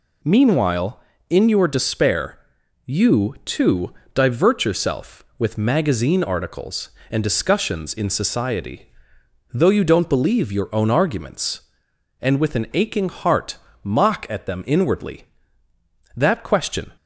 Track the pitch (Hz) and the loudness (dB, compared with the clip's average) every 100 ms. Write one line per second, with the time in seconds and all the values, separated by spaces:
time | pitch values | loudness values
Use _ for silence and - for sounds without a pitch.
0 | _ _ 147 220 269 151 95 87 95 - | _ _ 2 4 6 4 2 0 -4 -8
1 | _ _ _ 175 226 208 175 135 - - | _ _ _ 2 4 4 2 0 -4 0
2 | 143 85 67 - _ _ _ _ - 147 | 0 0 -4 -12 _ _ _ _ -6 2
3 | 240 127 101 - - - 240 92 90 - | 4 4 2 -4 -10 0 2 2 -4 -10
4 | _ - 131 120 196 254 110 95 - 62 | _ 0 0 4 2 2 -4 -2 -4 -6
5 | - - _ _ 117 - 107 147 151 117 | -12 -20 _ _ -4 0 0 0 0 0
6 | 123 185 170 90 87 - - - - - | 2 0 0 -4 -4 -10 -10 -10 -12 -20
7 | - 110 104 - - 208 - 82 76 - | -6 -4 -2 -2 0 -2 -2 -6 -8 -6
8 | 101 - 101 120 127 104 69 - - - | -4 -4 -4 -4 -4 -6 -8 -16 -20 -20
9 | _ - _ _ _ 120 170 208 160 165 | _ -20 _ _ _ 2 4 4 4 4
10 | 170 185 156 240 120 98 95 110 110 127 | 4 0 2 0 0 -2 -2 0 2 2
11 | 185 98 71 - - - _ _ _ _ | 0 -4 -10 -8 -8 -8 _ _ _ _
12 | _ _ 131 139 151 120 113 156 214 208 | _ _ -2 0 0 -2 -4 -2 -2 -2
13 | 190 - 180 131 - - _ _ 101 113 | -4 -2 0 0 -2 -16 _ _ -2 2
14 | 208 202 - 107 - 90 90 156 170 92 | 2 0 -8 -8 -6 -8 -2 0 2 -2
15 | 82 67 - _ _ _ _ _ _ _ | -4 -14 -20 _ _ _ _ _ _ _
16 | _ - 147 226 - 196 - - 104 - | _ -2 0 0 0 -2 0 -8 -10 -20